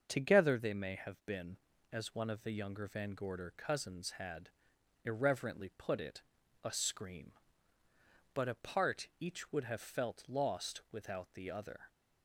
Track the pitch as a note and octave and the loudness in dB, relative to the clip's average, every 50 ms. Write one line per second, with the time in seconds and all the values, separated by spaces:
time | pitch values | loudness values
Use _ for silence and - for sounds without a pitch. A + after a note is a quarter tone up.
0 | _ - - C#3+ C3+ - G3 G3+ E3+ D3+ C3 A#2 A#2 A2 G2+ G2+ G2 F#2+ F#2+ - | _ 0 0 0 6 10 10 10 10 10 4 4 2 0 0 0 -2 -4 -4 -6
1 | - G#2 F#2+ _ _ - G2+ F#2+ F2 F2 F#2 - _ _ _ _ _ _ - A2+ | -6 -10 -10 _ _ -4 -4 -4 -4 -8 -10 -14 _ _ _ _ _ _ -6 -4
2 | G#2+ - _ A2+ A2+ A2+ G#2+ G#2 - A#2 G#2+ G#2 G2+ G2 G2 G2+ G#2 F#2+ - G#2+ | -4 -4 _ -2 -2 -2 -2 -2 -4 -4 -2 -2 -4 -4 -4 -6 -6 -4 -2 -2
3 | G#2 G2+ F#2+ - G2+ F#2+ F#2 F2+ F2+ E2+ - - - - D3+ C#3 - G2 F#2 F2 | -2 -2 -4 -4 -4 -4 -2 -4 -6 -8 -10 -8 -2 0 0 0 -2 -6 -8 -6
4 | F#2 - - - G2 F2+ E2 E2 F2 - _ _ _ _ _ _ _ _ _ _ | -8 -8 -6 -6 -6 -6 -6 -8 -10 -16 _ _ _ _ _ _ _ _ _ _
5 | _ A#2+ A2+ A2 C3 C#3+ C3+ B2+ - A2+ - - G2 - _ - - - D3 G#2+ | _ -4 -2 4 4 4 4 4 -2 -6 -6 -6 -10 -10 _ -6 -2 -2 0 0
6 | D#2 C2+ - - _ _ _ _ _ _ _ _ - - - - - - - - | -2 -8 -10 -12 _ _ _ _ _ _ _ _ -6 -4 -2 0 -2 -2 -2 -4
7 | G#2+ F#2+ F#2 D#2+ - - - - _ _ _ _ _ _ _ _ _ _ _ _ | -10 -10 -10 -10 -12 -16 -20 -20 _ _ _ _ _ _ _ _ _ _ _ _
8 | _ - - - _ _ _ C3 B2+ B2+ A2+ _ - - - G3 F#3 C#3+ A2 - | _ -20 -20 -20 _ _ _ 0 2 2 0 _ -8 0 4 6 6 6 4 0
9 | - - _ _ E3 F3 - - - - - D3+ A#2+ A#2 A#2 G#2 - - - - | -6 -12 _ _ -6 -6 -6 -6 -8 0 0 0 0 0 -4 -4 -6 -6 -2 0
10 | B2+ A2+ - - - - B2 C#3 C#3+ A#2+ F#2+ F2+ - - - - - _ - A2 | 0 0 -2 -8 -12 -4 0 2 2 2 2 0 -4 -8 -8 -10 -12 _ -10 -8
11 | - - G2 F#2 F2+ _ _ - F#2 F2+ E2+ G#2+ G2+ - - - - - _ _ | -6 -4 -6 -6 -6 _ _ -8 -6 -4 -4 -4 -6 -8 -12 -12 -16 -20 _ _
12 | _ _ _ _ | _ _ _ _